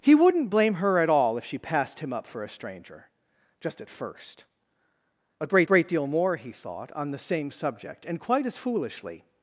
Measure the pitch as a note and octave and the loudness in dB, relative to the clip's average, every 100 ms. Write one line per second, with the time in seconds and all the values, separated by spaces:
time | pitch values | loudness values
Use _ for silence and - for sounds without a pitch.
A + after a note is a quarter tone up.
0 | - D4+ F4 F4+ A#3 G#3 A3 F3 G3 F#3 | 8 8 8 4 0 2 2 2 2 2
1 | D#3+ D3+ A#2+ A#2 - B2+ - D#3+ C3+ - | 4 4 4 0 -6 -12 -2 -2 -2 -8
2 | D3 A#2+ - A#2 G#2 - A2+ F#2+ - D#2 | -8 -8 -8 -12 -12 -12 -14 -14 -18 -20
3 | _ _ _ _ _ _ E3 - G#2+ - | _ _ _ _ _ _ -10 -10 -18 -12
4 | A#2 - - - _ _ _ _ _ _ | -12 -12 -20 -20 _ _ _ _ _ _
5 | _ _ _ _ D#3 F#3+ E3 F#3+ E3 E3 | _ _ _ _ 0 2 6 4 4 -2
6 | C#3 D#3 F#3 E3+ A#2+ - G#2 F2 B2 - | 0 0 -2 -4 -10 -14 -12 -12 -12 -10
7 | D3 C#3 - E3+ C#3+ - D3+ A2+ E2 - | -8 -10 -6 -6 -6 -6 -6 -6 -16 -14
8 | - E3+ - C4 B3+ - B3+ A3+ A#2+ - | -10 -10 -2 -2 -2 -6 -4 -4 -4 -8
9 | F#2+ E2+ _ _ | -12 -14 _ _